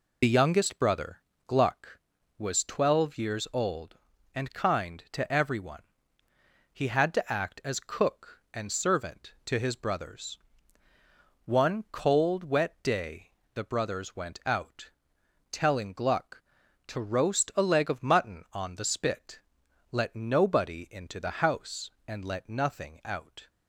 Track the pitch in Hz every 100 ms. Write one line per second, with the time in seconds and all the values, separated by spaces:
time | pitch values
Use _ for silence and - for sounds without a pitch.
0 | _ _ 120 123 143 175 - - 117 92
1 | - - _ _ - 127 120 - - -
2 | _ _ _ _ 104 92 - - 143 151
3 | 156 127 110 107 - 127 107 80 82 -
4 | _ _ _ 131 135 - 190 139 87 85
5 | - - - 143 143 117 87 71 _ _
6 | _ _ _ _ _ _ _ - 131 123
7 | 147 - - 107 95 - 135 131 - -
8 | 196 _ - - _ 113 104 - 185 180
9 | 92 - - _ - 123 127 123 110 92
10 | 82 - - - _ _ _ _ _ _
11 | _ _ _ _ - 123 147 208 - -
12 | 147 143 165 185 170 139 165 _ 135 104
13 | 80 80 - _ _ - 104 117 110 95
14 | 95 - 87 - - 110 - - - _
15 | _ _ _ _ _ - 156 135 101 95
16 | 127 117 - - _ _ _ _ - 131
17 | 104 120 165 196 - - 196 156 151 131
18 | 127 170 110 87 - 98 92 90 104 -
19 | 151 98 - - _ _ _ _ _ 120
20 | 113 113 113 139 190 156 87 85 87 95
21 | 87 95 87 - 165 135 - - - _
22 | - 107 95 92 - 113 143 - 76 80
23 | - 92 - - - _